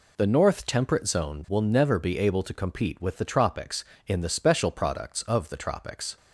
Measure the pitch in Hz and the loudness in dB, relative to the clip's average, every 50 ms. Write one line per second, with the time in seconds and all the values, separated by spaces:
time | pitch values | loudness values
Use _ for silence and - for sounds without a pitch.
0 | _ _ _ - 104 101 117 147 190 202 - - - - - 120 131 - 160 - | _ _ _ 0 2 4 6 6 6 6 4 2 -4 -2 0 0 0 2 -2 -2
1 | - - - 87 78 73 73 76 78 - 95 107 107 107 113 127 147 143 117 87 | -2 -2 -2 -2 -2 -2 -6 -10 -6 -2 0 0 2 4 4 4 4 4 2 0
2 | 87 92 87 - 101 104 92 95 92 - - - 98 92 - - 117 87 - - | 0 -2 0 2 0 2 2 0 -4 -4 -6 -4 -6 -6 -2 -2 -4 -4 -2 -4
3 | 90 92 - - 110 - - 135 120 98 - 73 71 - - - - - - _ | -6 -6 -4 -4 -8 -2 2 2 2 2 0 -6 -10 -8 -10 -10 -10 -12 -20 _
4 | _ - - 87 85 82 - - - 156 165 - - 87 - - - 73 69 - | _ -2 -2 -2 0 -2 -4 2 4 4 4 4 0 -2 -2 -2 -2 -2 -2 -4
5 | - - - - - - 113 113 - - - - - - - - - - - - | -10 -10 -10 -10 -4 0 -2 -2 -2 -4 -10 -8 -6 -8 -8 -8 -10 -14 -12 -10
6 | - - - _ _ _ | -12 -12 -12 _ _ _